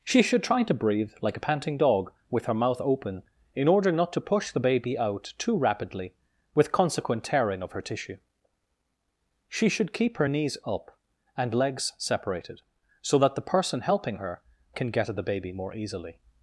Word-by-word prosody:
She 255 - +7
should 235 +3 +3
try 240 +1 +3
to 220 - +2
breathe 105 0 0
like 105 - -1
a - - -12
panting 150 0 -1
dog 95 -7 +4 0.2
with 120 -2 -1
her 120 - +1
mouth 125 +3 +1
open 105 -9 -1 0.3
in 135 +3 +1
order 195 +2 +6
not 175 +1 +1
to - - -1
push 205 0 0
the - - -1
baby 125 +1 +1
out 100 -1 -3
too - - +1
rapidly 95 -1 -2 0.4
with 150 - +5
consequent 140 - +1
tearing 95 -3 +1
of 90 - -8
her - - -7
tissue. - - -8 1.3
She 220 - +2
should 215 +3 0
keep 235 0 0
her 150 -3 +3
knees 145 -1 -1
up - - -6 0.4
and 125 -3 -2
legs 135 +2 +1
separated - - -4 0.4
so 145 - +4
that 135 -1 +4
the - - -3
person 185 -8 +1
helping 190 - 0
her 95 -3 -8 0.3
can 125 -3 -3
get 115 -1 0
at 115 - -5
the 100 - -4
baby 95 -2 -4
more 95 +1 -8
easily. 95 -6 -8
130 Hz, 185 wpm, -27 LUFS, 105-165 Hz, 1.3 s, She